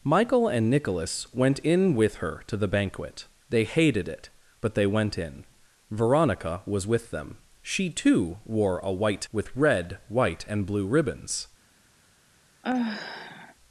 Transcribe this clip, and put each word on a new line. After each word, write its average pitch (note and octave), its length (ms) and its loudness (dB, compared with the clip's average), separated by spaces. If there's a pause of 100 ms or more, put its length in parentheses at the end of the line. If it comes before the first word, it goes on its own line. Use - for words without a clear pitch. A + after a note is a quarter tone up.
Michael A3+ 440 4
and A#2 200 2
Nicholas G#2+ 640 -2
went C3 280 2
in F3+ 340 2
with A2 220 4
her D#2 320 -6
to A2 100 -4
the G2+ 100 0
Banquet. G2 600 -4 (220)
They A2+ 160 2
hated A2 440 2
it, - 200 -12 (300)
but A2 140 -2
they G2+ 140 4
went G#2 280 2
in. D2 300 -8 (460)
Veronica A2 760 2
was G2 220 -2
with A2+ 240 -2
them. D2 260 -10 (240)
She F#3 300 -4
too A2 520 2
wore G#2 360 0
a G2 120 -4
white G2 380 -2
with G#2 240 -4
red, G#2 540 0
white G#2 380 -2
and G#2 180 -2
blue G2+ 220 -2
ribbons. A#2+ 600 -2 (2250)